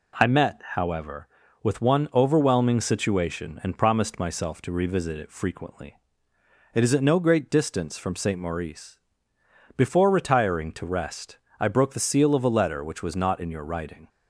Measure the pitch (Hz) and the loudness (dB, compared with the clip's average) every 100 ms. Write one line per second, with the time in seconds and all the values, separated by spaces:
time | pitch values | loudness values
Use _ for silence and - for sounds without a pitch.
0 | _ - 120 139 135 - - - 87 82 | _ 2 4 4 0 -2 -8 -4 -4 -4
1 | 73 73 - _ _ _ 110 - 117 139 | -8 -14 -18 _ _ _ -6 0 0 2
2 | 147 127 131 160 139 123 123 120 - 107 | 2 2 2 4 4 4 4 0 0 -2
3 | - 98 85 - - 76 95 - 110 110 | 0 0 -2 -6 -12 -8 -8 2 2 2
4 | 107 - 87 - 85 76 - 87 90 95 | -2 -4 -6 -4 -8 -8 -6 -2 0 -2
5 | 82 78 76 - 95 - - - 71 _ | -4 -8 -12 -6 -6 -6 -14 -14 -20 _
6 | _ _ _ _ _ _ _ 117 117 139 | _ _ _ _ _ _ _ 2 4 4
7 | 135 170 165 165 127 147 151 95 78 - | 4 4 4 2 4 0 0 -6 -8 -6
8 | 95 87 107 90 85 85 85 80 - _ | -6 -2 -2 -2 -4 -6 -6 -12 -20 _
9 | _ _ _ _ _ _ _ - 131 175 | _ _ _ _ _ _ _ 0 2 4
10 | 196 190 - 127 104 85 78 - 85 90 | 4 2 2 2 2 0 -4 -8 -6 -4
11 | 76 - - - _ _ 107 98 135 - | -4 -10 -16 -20 _ _ -2 0 0 -2
12 | - 139 147 143 123 113 90 71 76 - | -2 2 4 2 2 2 0 -2 -8 -6
13 | 87 87 92 92 85 80 76 85 78 - | -6 -2 0 -2 -6 -8 -6 -6 -8 -14
14 | - _ | -20 _